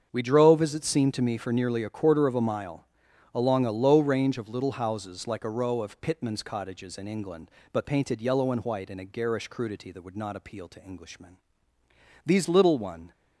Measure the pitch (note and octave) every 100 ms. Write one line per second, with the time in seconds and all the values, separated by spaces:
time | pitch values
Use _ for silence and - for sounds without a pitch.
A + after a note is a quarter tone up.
0 | _ B2 B2 D3 D#3 D#3+ D#3+ D3+ - D3
1 | C#3 C3+ A#2+ A2+ - A#2+ B2 A#2 G#2 -
2 | D#3+ D3+ C#3+ B2 A2+ G#2+ F#2+ D#2+ _ _
3 | _ _ _ B2 B2 C3 B2 G#2+ C3+ D3+
4 | C#3+ C3+ C3+ B2+ G#2 B2 C3+ A2+ A2+ G#2+
5 | F#2+ F2+ - A2 A2+ A2 B2 A#2+ G#2 -
6 | - - B2 G#2+ - G#2+ F#2+ F#2 F#2+ F2+
7 | G2+ G#2+ G2 E2 D#2+ _ _ B2 - C#3+
8 | C3 A#2 A#2 C3 C3 A#2+ A#2+ G#2 F#2+ F#2+
9 | F#2+ A#2 A#2 A2 - - A2+ G2+ F#2+ F2+
10 | F2+ G2 G#2+ G2 - G2+ F2 - F#2 F2+
11 | E2 - F2+ F2+ _ _ _ _ _ _
12 | _ - - F#3+ E3+ F3 F#3 C#3+ G2+ E2
13 | E2+ _ _ _